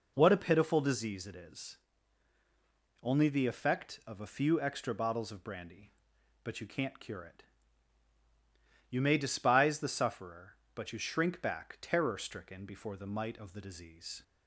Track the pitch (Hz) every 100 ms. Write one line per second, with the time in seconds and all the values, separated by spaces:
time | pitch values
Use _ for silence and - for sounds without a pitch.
0 | _ - 170 190 - 160 156 160 139 120
1 | 110 98 98 90 85 - - - _ _
2 | _ _ _ _ _ _ _ _ _ _
3 | 123 139 151 139 123 - 143 151 - -
4 | - 101 104 - 143 160 139 - - 110
5 | 113 117 110 101 107 92 87 - 101 _
6 | _ _ _ _ - - 107 - 135 -
7 | - 101 85 - - _ _ _ _ _
8 | _ _ _ _ _ _ _ _ _ 123
9 | 139 151 135 - 127 127 147 147 143 -
10 | 120 - 90 85 95 _ _ - 104 110
11 | - - 170 175 110 80 - - - 170
12 | 143 98 - 95 - 95 104 101 110 98
13 | 101 104 110 - 104 101 98 87 82 82
14 | - - - _